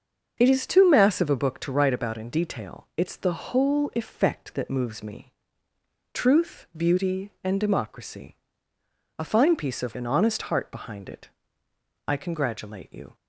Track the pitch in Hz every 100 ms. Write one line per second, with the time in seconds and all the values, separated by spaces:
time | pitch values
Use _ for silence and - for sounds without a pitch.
0 | _ _ _ _ 247 269 - 359 381 285
1 | 202 - 147 131 139 - - 135 143 123
2 | 113 113 113 160 170 127 95 - _ -
3 | 185 - - 165 - 254 277 294 294 247
4 | - - 156 - - - - 135 123 110
5 | 104 101 - _ _ _ _ _ _ _
6 | _ - 247 302 339 - - 151 170 180
7 | 190 185 202 _ 185 196 208 170 107 -
8 | - 98 69 _ _ _ _ _ _ _
9 | _ - 156 214 311 339 143 - 120 123
10 | 120 143 220 - - 147 - 117 - 104
11 | 95 - - _ _ _ _ _ _ _
12 | - 143 - 160 131 110 104 104 - -
13 | 71 _